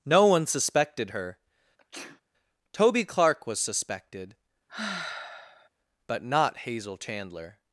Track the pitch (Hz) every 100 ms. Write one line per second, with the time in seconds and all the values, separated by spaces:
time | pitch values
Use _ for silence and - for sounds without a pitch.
0 | 135 175 208 175 156 143 - 151 147 -
1 | 104 104 90 92 _ _ _ _ _ -
2 | - - _ _ _ _ _ - 226 233
3 | 202 - 160 143 - 107 - 104 - 95
4 | _ 98 92 _ _ _ _ - 214 185
5 | - - - - - _ _ _ _ _
6 | - 117 117 147 147 - 127 117 101 95
7 | - 104 95 85 82 _ _